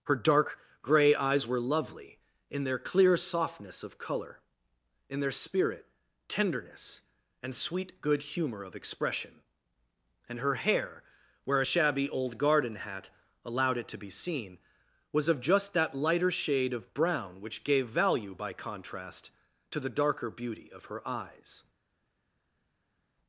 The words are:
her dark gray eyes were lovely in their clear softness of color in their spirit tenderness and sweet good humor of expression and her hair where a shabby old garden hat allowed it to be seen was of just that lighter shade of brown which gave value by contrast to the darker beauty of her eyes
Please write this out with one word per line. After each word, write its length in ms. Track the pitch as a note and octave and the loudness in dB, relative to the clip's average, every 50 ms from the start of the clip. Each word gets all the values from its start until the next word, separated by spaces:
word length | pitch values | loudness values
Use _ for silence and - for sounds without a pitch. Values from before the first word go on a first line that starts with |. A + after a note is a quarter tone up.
| _ | _
her 120 | - C#3+ | 0 0
dark 440 | B2 G2+ D#3 D3 D3 D3 - - - - _ - _ | 4 4 6 6 6 6 4 -4 -12 -18 _ -20 _
gray 320 | - B2+ D3+ D3+ D3 D3 D3 | 0 4 4 6 8 6 6
eyes 340 | C#3+ C#3 C3+ C#3 C#3+ C3 | 6 4 2 2 2 2
were 120 | A2+ B2+ B2 | 2 0 0
lovely 600 | A#2+ B2+ D3 D#3+ C#3 G#2+ F2+ D#2 C#2+ C#2 - _ _ _ _ _ _ _ | 2 2 0 0 0 -2 -10 -14 -16 -18 -20 _ _ _ _ _ _ _
in 140 | - C#3+ C#3 | -6 -4 -2
their 160 | C3 C3 B2 | -2 -2 -4
clear 360 | - - - F#3+ F#3+ F#3 F3+ | -4 0 4 6 6 8 6
softness 680 | E3 - - - E3+ E3 C3+ - - G#2+ F#2 - - - | 6 4 2 2 0 0 -2 -4 -10 -12 -8 -6 -6 -6
of 140 | G2 - | -6 -10
color 420 | _ - - D3+ A#2+ F2+ D2 - - _ _ _ _ _ _ _ _ _ _ _ _ _ _ | _ -6 -4 -4 -4 -4 -6 -12 -20 _ _ _ _ _ _ _ _ _ _ _ _ _ _
in 100 | C#3 C#3+ | -4 -2
their 120 | C#3 C#3 | 0 2
spirit 540 | C3 - - - - F#3+ E3+ B2 F#2+ E2 - _ _ _ _ _ _ _ _ | 4 2 2 2 2 2 2 2 0 -4 -12 _ _ _ _ _ _ _ _
tenderness 760 | - - - G#3 F#3+ C#3+ A#2+ F#2 - - - - - - - _ _ _ _ _ _ _ _ - | -4 0 0 2 0 0 -2 -6 -8 -12 -8 -8 -8 -8 -8 _ _ _ _ _ _ _ _ -10
and 100 | C3 B2+ | -4 2
sweet 480 | - - - E3 F#3 F#3 F#3 - _ | 2 2 2 2 -4 -4 -6 -12 _
good 220 | - D3+ D3 C#3 C#3+ | 2 2 2 2 0
humor 400 | - - F3 E3 C3+ A2 G2 G2 | -4 -2 -2 -2 -2 -2 -6 -8
of 120 | F#2 F#2 | -10 -8
expression 680 | G#2 - - - - D3 C3 - - - - - - _ _ _ _ _ _ _ _ _ _ _ _ _ _ _ _ _ | -2 -2 -2 0 0 -2 -2 -2 -4 -6 -8 -14 -20 _ _ _ _ _ _ _ _ _ _ _ _ _ _ _ _ _
and 120 | - B2 A#2 | -10 -8 -2
her 160 | B2+ C#3+ C3 | 0 -2 -2
hair 480 | - - G#3 G#3 D3+ G#2+ F2+ E2 D#2 _ _ _ _ _ _ _ _ _ | 0 0 2 2 2 0 -4 -10 -18 _ _ _ _ _ _ _ _ _
where 180 | B2+ C#3 C3+ | 0 2 2
a 60 | C3 | 2
shabby 420 | - - E3+ D#3 D3 C3+ C#3 C#3 | 2 2 4 2 2 2 0 -2
old 300 | C#3+ C#3+ C3 C3 B2 A#2 | -2 -2 -2 -4 -4 -2
garden 380 | A2 C#3 D3 D#3 D3+ C#3+ A#2 A2 | 0 2 4 4 4 2 0 -6
hat 340 | G2 G#2 G#2+ G2 F#2+ - - _ _ _ _ _ _ _ | -8 -10 -10 -10 -10 -12 -14 _ _ _ _ _ _ _
allowed 320 | A#2+ A#2+ B2+ C3 C3 B2+ | -6 -2 0 0 2 0
it 140 | B2 A2 - | -2 -4 -6
to 80 | - | -8
be 120 | G2+ G2+ G2 | -10 -8 -4
seen 480 | - - - F#3 E3 C3+ A2 F#2 F#2 - _ _ _ _ _ _ _ _ _ _ | -4 -2 -2 -2 -4 -4 -6 -10 -16 -20 _ _ _ _ _ _ _ _ _ _
was 160 | - D3+ C#3+ | -2 0 2
of 140 | D#3+ D#3+ C3 | 2 0 2
just 320 | - D#3 F#3 G3+ G3 - - | 4 2 4 4 2 0 0
that 200 | E3+ D#3+ - C#3 | 0 -2 0 -2
lighter 380 | C3+ C#3+ D#3 E3+ E3+ F3+ F#3 | -2 0 0 2 2 2 2
shade 400 | - - - - C#3+ C3+ B2+ B2+ | 2 2 2 2 2 2 2 0
of 220 | B2 A#2 G#2 - _ | -2 -4 -6 -8 _
brown 480 | - D#3+ F3 E3+ C3 G#2 F2+ F2+ F#2+ | 0 0 0 0 -2 -4 -8 -12 -10
which 240 | G2 A2+ - - - | -8 -6 -6 -6 0
gave 240 | - C#3+ C3+ B2+ A2+ | 2 2 2 2 0
value 440 | A2 D#3+ G3 G3 D#3+ B2 G#2 G2 F#2+ | 0 0 2 2 2 0 -2 -6 -8
by 200 | F#2 G#2 G2+ F#2 | -8 -8 -8 -8
contrast 760 | - - A#2+ G#2+ G2 F#2 - - F#2+ F#2 F2+ - - - - _ _ _ _ _ _ _ _ | -8 -8 -8 -8 -8 -10 -10 -10 -10 -10 -8 -8 -8 -10 -10 _ _ _ _ _ _ _ _
to 120 | - D3+ | -6 -4
the 80 | B2+ C3 | -4 -4
darker 400 | A2 C#3+ D3 D3 C#3+ - - A2+ | -2 0 0 0 0 -2 -6 -8
beauty 420 | G2+ - B2 A#2+ A2 - - - | -6 -6 -8 -8 -8 -8 -12 -18
of 140 | F#2+ F#2+ - | -18 -18 -12
her 200 | - G#2+ A2 - | -10 -10 -8 -6
eyes 580 | B2+ B2+ A#2 G2 F2+ - - - - - - - _ _ _ _ _ _ _ _ _ _ _ _ _ _ _ _ _ _ _ _ _ _ _ _ _ _ _ _ _ _ _ _ | -6 -6 -6 -8 -10 -16 -16 -14 -14 -14 -14 -14 _ _ _ _ _ _ _ _ _ _ _ _ _ _ _ _ _ _ _ _ _ _ _ _ _ _ _ _ _ _ _ _